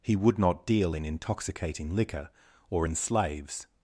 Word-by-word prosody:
He 110 - +2
would 110 +3 +5
not 90 -3 +3
deal 100 -8 +3
in 80 0 -4
intoxicating 80 +1 -4
liquor 105 -9 -1 0.4
or 80 -1 +1
in 80 0 0
slaves." 75 -2 -1
85 Hz, 155 wpm, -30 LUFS, 75-105 Hz, 0.4 s, would